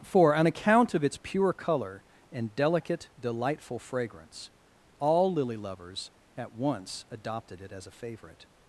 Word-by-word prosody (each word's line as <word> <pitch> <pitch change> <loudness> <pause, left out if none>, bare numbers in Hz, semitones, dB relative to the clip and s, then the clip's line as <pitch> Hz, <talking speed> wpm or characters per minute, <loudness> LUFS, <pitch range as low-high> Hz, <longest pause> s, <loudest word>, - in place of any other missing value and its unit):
For, 170 -6 +6
on 160 +1 +5
account 215 +9 +5
of 175 -5 +1
its 140 - 0
pure 190 -1 +1
color 120 - -3 0.3
and 115 -4 -7
delicate, 165 +3 0
delightful 125 0 -4
fragrance, 125 -3 -8 0.5
all 170 +6 +4
lily 130 -9 -2
lovers 95 -2 -10 0.3
at - - -10
once 120 -6 -4
adopted 110 -4 -9
it 95 +1 -16
as 95 +1 -13
a 95 - -18
favorite. 115 -4 -15
125 Hz, 145 wpm, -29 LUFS, 110-160 Hz, 0.5 s, For